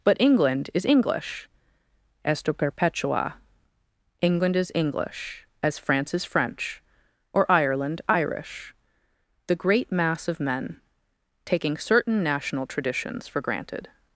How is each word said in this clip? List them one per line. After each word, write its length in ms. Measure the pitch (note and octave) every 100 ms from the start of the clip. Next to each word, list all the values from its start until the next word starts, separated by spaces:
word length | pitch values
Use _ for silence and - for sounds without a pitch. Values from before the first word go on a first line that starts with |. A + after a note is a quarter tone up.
But 140 | - G3+
England 520 | C4 B3 C#3 C3 C#3+
is 100 | F3+
English; 640 | G3+ C#4+ - - - - - _ _ _ _ _ _ _
esto 280 | - D3+ -
perpetua. 840 | D#3 D3 - F3 - C#3+ C3+ - - _ _ _ _ _ _ _ _
England 360 | F3 F3 F#3
is 160 | F#3 F3+
English 720 | E3+ D#3 - - - - - _ _
as 160 | D3+ -
France 360 | - C#3 C#3+
is 100 | F3
French 560 | - E3 B2+ - - - _ _ _ _ _
or 180 | F#3+ -
Ireland 500 | F3 C#3 C3+ C#3 E3 -
Irish; 640 | F3+ D3 - - - - _ _ _ _ _ _ _
the 100 | -
great 360 | F3 F3+ A3 -
mass 360 | F3+ E3 E3 -
of 120 | E3
men 420 | C#3 B2+ - - _ _ _ _ _ _
taking 320 | - E3+ D#3 D3+
certain 460 | - A#3 A#3 A3
national 420 | D#3+ C#3+ - C3+
traditions 600 | C3 - C3+ - - - -
for 140 | C#3+
granted. 480 | - G2+ - - - _ _